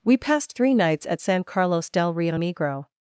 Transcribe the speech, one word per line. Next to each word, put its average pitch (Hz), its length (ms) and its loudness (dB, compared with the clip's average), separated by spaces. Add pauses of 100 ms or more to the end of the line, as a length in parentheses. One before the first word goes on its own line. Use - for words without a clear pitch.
We 254 140 4
passed 294 360 -2
three 262 200 2
nights 165 320 2
at - 160 -4
San 185 240 0
Carlos 180 460 -2
del 175 240 0
Rio 165 240 -2
Negro. 160 520 -4 (180)